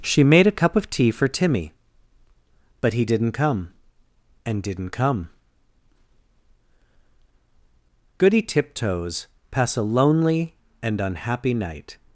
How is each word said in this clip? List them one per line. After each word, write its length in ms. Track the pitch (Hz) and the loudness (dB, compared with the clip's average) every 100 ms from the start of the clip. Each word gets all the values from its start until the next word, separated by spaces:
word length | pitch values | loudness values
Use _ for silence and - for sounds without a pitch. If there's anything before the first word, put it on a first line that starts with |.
She 220 | - - | 0 2
made 240 | 139 165 196 | 6 6 6
a 40 | |
cup 240 | - 170 | 2 0
of 140 | 220 - | 0 -2
tea 220 | - 117 | 0 0
for 160 | - 131 | 2 -2
Timmy; 460 | - 180 113 78 _ _ _ _ _ _ _ _ _ _ _ | 0 -2 -2 -6 _ _ _ _ _ _ _ _ _ _ _
but 120 | 120 | -2
he 120 | 113 | 0
didn't 260 | 113 113 117 | 0 2 0
come 360 | 110 151 110 85 _ _ _ _ _ _ _ | 0 -2 -2 -6 _ _ _ _ _ _ _
and 180 | 117 107 | -6 -4
didn't 260 | 98 92 92 | -4 -6 -8
come. 400 | - 135 117 82 _ _ _ _ _ _ _ _ _ _ _ _ _ _ _ _ _ _ _ _ _ _ _ _ _ _ _ _ _ | -2 -2 -2 -6 _ _ _ _ _ _ _ _ _ _ _ _ _ _ _ _ _ _ _ _ _ _ _ _ _ _ _ _ _
Goody 240 | 190 220 | 4 4
Tiptoes 840 | 220 151 - - 110 87 87 82 - _ _ | 2 -2 -2 -4 -4 -2 -4 -8 -14 _ _
pass 260 | 139 120 - | -4 -2 -2
a 40 | |
lonely 760 | 107 120 143 160 160 160 165 _ _ _ | -2 2 4 4 2 0 -4 _ _ _
and 180 | 113 104 | -6 -4
unhappy 540 | 95 90 123 123 127 | -4 -6 -6 -4 -2
night. 440 | 120 87 76 - - _ | -4 -6 -10 -18 -20 _